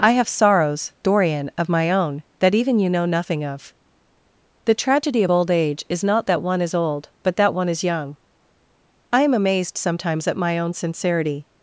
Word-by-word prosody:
I 215 - +8
have 245 -2 +2
sorrows, 160 -9 +2
Dorian, 170 -8 +1
of 170 - -2
my 165 0 +2
own, 160 -6 -1 0.2
that 185 +2 +4
even 240 +1 +2
you 190 -3 +1
know 175 -1 0
nothing 170 -3 -2
of. 140 -1 -10 0.9
The 225 - +5
tragedy 270 +1 +1
of 185 -3 +2
old 175 0 +2
age 155 -4 0
is 175 +2 -3
not 215 +3 +2
that 180 -4 +1
one 180 0 -1
is 175 0 -2
old, 155 -4 -2
but 185 -2 -1
that 205 +1 +3
one 185 0 -2
is 170 0 -2
young. 160 -5 -3 1.0
I 250 +3 +5
am 290 -2 +3
amazed 190 -5 0
sometimes 170 -3 -2
at - - -1
my 170 -2 -1
own 170 0 -3
sincerity. 165 -4 -3
175 Hz, 190 wpm, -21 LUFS, 165-195 Hz, 1.0 s, I